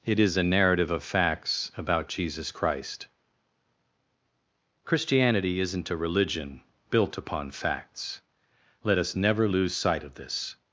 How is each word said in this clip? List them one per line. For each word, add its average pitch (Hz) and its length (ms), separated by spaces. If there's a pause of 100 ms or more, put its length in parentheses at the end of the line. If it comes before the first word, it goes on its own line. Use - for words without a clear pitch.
It 107 160
is 98 160
a 95 60
narrative 90 500
of 82 140
facts - 720
about 85 320
Jesus 80 440
Christ. - 560 (1800)
Christianity 117 760
isn't 90 300
a 87 60
religion 82 640 (280)
built 110 280
upon 71 320
facts. - 720 (600)
Let 98 160
us 87 160
never 104 340
lose 92 300
sight 82 260
of 67 140
this. - 400 (160)